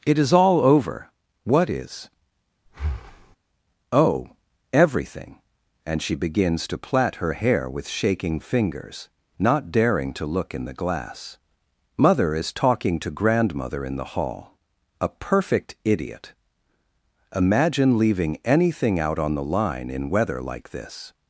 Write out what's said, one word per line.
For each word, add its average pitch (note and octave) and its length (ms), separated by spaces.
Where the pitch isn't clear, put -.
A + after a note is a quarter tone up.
It D3 140
is C#3+ 160
all F3+ 280
over! B2 480
What D3+ 260
is? C2 400
Oh, G2 360
everything! B2+ 680
And D#2+ 160
she - 140
begins E2 540
to D2+ 100
plait B2+ 380
her E2 180
hair F2+ 340
with C#2 200
shaking F2+ 520
fingers, - 680
not A2+ 320
daring F#2 420
to D#2 140
look E2 260
in B1 120
the C2 100
glass. E2+ 640
Mother B2 380
is D#2+ 180
talking A2 460
to F2 100
grandmother D2+ 760
in C2+ 120
the C2+ 180
hall. B1 460
"A F#2 80
perfect - 760
idiot! D2+ 500
Imagine B2 640
leaving F#2 480
anything C#3 540
out D#2 180
on D2+ 160
the C#2+ 100
line D2 460
in C2+ 220
weather F2+ 280
like B1+ 300
this. - 440